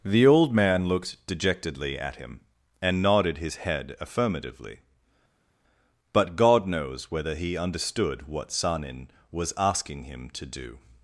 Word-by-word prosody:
The 110 +6 +5
old 150 +1 +8
man 95 -4 +4
looked 90 -9 -4
dejectedly 70 -3 -3
at - - -7
him, - - -16 0.4
and 90 0 +1
nodded 100 -6 +4
his 80 -1 -7
head - - -5
affirmatively.... 120 -7 -5 1.3
But 85 -1 +2
God 115 -3 +6
knows 70 -7 -6
whether 80 -1 -4
he 85 +2 -5
understood 85 -1 -3
what - - -9
Sanin 70 -6 -3 0.2
was 85 0 -4
asking 95 -8 -1
him 65 -2 -14
to - - -10
do. 65 -2 -13
85 Hz, 135 wpm, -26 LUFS, 75-95 Hz, 1.3 s, old